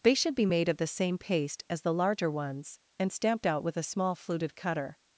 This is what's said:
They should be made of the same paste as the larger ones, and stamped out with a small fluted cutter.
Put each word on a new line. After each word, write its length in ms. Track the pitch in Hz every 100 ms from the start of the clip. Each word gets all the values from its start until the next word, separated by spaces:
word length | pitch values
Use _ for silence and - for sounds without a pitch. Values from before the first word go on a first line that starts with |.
They 120 | 233
should 200 | 269 339
be 120 | 262
made 240 | 202 170 170
of 80 | 160
the 100 | 165
same 300 | - 185 180
paste 480 | - 175 143 - -
as 120 | 165
the 120 | 170
larger 380 | 165 185 208 165
ones, 480 | 147 143 135 - - _ -
and 140 | 190
stamped 340 | - 220 226
out 200 | 175 151
with 100 | 160
a 80 | 165
small 320 | 160 202 185
fluted 400 | 175 - 170 160
cutter. 440 | - 185 156 139 147 _